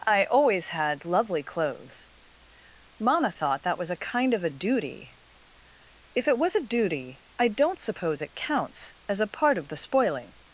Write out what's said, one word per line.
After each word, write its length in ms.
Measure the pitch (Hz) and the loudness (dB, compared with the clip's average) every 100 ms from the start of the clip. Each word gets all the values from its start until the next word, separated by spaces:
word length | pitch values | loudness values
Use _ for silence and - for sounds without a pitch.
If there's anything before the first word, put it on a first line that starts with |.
| - | 4
I 180 | 202 | 2
always 440 | 196 262 285 190 - | 4 4 4 2 -2
had 360 | 165 151 147 | -2 -2 -2
lovely 380 | 170 180 226 170 | 0 0 2 -2
clothes; 640 | 143 170 151 - 151 - - - - - - - - - - - | -4 -2 -2 -4 -10 -10 -10 -18 -20 -20 -20 -20 -20 -20 -20 -2
mamma 340 | 220 330 240 | 2 2 2
thought 300 | - 147 139 | 0 0 0
that 140 | 180 165 | 0 -2
was 140 | 170 | -2
a 40 | |
kind 380 | 175 - 247 262 | -4 -2 0 2
of 100 | 226 | 2
a 60 | 170 | 0
duty. 680 | 135 196 254 143 - - - - - - - - - - - - | -2 0 0 -2 -10 -16 -20 -20 -20 -20 -20 -20 -20 -20 -20 -4
If 120 | 247 294 | 0 2
it 120 | 240 | 2
was 180 | 339 403 | 2 0
a 60 | |
duty, 600 | 233 233 202 147 127 131 - - | 0 0 0 -2 -8 -16 -18 0
I 120 | 240 | 0
don't 300 | 208 302 381 | 4 0 0
suppose 420 | - - 170 147 | -6 -4 -4 -4
it 120 | 151 | -6
counts 640 | - - 285 143 - - - - | -8 -2 -2 -2 -6 -8 -10 -6
as 100 | 196 | -2
a 80 | 214 | -2
part 300 | - 302 214 | 2 2 2
of 100 | 143 | -2
the 80 | 151 | -6
spoiling. 600 | - 262 226 135 117 - - | 0 2 2 -2 -8 -20 -20